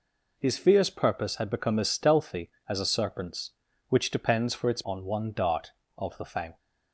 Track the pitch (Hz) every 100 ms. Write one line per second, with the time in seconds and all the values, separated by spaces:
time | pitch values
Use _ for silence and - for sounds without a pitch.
0 | _ _ _ _ 135 - 180 202 185 -
1 | 127 - 104 - 107 - 120 110 104 -
2 | 151 156 - 90 85 _ - 98 95 -
3 | 104 - 87 - - _ _ _ _ 131
4 | - 131 - 117 120 - 123 117 - 95
5 | 92 107 110 104 90 80 - _ _ -
6 | 95 - 90 - 82 - _ _ _